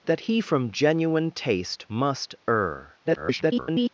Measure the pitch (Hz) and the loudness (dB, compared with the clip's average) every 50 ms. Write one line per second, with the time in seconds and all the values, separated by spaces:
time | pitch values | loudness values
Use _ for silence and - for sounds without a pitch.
0 | _ - 165 160 - - 226 226 202 - 170 135 127 113 95 - 139 151 160 165 | _ 0 -2 0 0 0 0 0 2 2 0 0 0 -2 0 2 2 4 4 2
1 | 160 165 160 160 160 165 - - - 139 104 90 90 - - - - _ 104 113 | 2 2 2 2 0 -2 -4 -4 0 0 0 0 0 -6 -10 -12 -10 _ -2 0
2 | 135 143 135 - - - - _ _ - 117 110 98 85 73 67 67 73 - _ | 0 0 -2 -4 -8 -12 -14 _ _ 0 2 2 2 0 -2 -8 -12 -18 -20 _
3 | _ 156 165 - 151 - - - - 160 247 - 127 131 160 240 240 240 | _ -2 -2 -2 0 -4 -2 0 0 0 0 0 -2 -2 -2 0 0 0